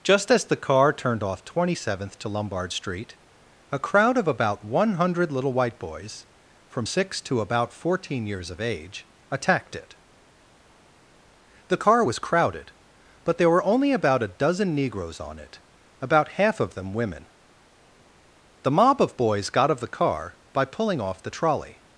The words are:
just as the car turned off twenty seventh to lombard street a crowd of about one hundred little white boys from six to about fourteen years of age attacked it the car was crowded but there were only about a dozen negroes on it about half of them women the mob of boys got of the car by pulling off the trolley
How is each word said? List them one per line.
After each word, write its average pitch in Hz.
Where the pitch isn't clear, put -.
just 196
as 240
the 151
car 139
turned 120
off 95
twenty 175
seventh 98
to 117
lombard 101
street -
a 139
crowd 226
of 208
about 110
one 175
hundred 175
little 135
white 123
boys 85
from 117
six 190
to 127
about 120
fourteen 156
years 92
of 90
age 101
attacked 147
it -
the 185
car 220
was 127
crowded -
but 165
there 175
were 175
only 262
about 139
a 98
dozen 175
negroes 104
on 78
it -
about 151
half 208
of 107
them 95
women 101
the 131
mob 233
of 170
boys 107
got 139
of 135
the -
car 85
by 135
pulling 202
off 95
the 117
trolley 135